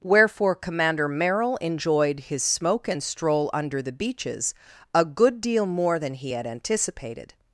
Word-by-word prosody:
Wherefore 205 -1 +5
Commander 160 -4 0
Merrill 185 - 0
enjoyed 150 -3 0
his 130 -1 -4
smoke 195 - +1
and 180 -8 -3
stroll 150 -2 0
under 145 -2 -3
the 130 - -7
beeches 230 - -4 0.4
a 165 0 +6
good 235 - +3
deal 225 -3 0
more 175 -2 0
than 140 -4 -6
he 135 -1 -7
had 120 -1 -5
anticipated. 120 - -4
165 Hz, 150 wpm, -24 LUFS, 145-200 Hz, 0.4 s, a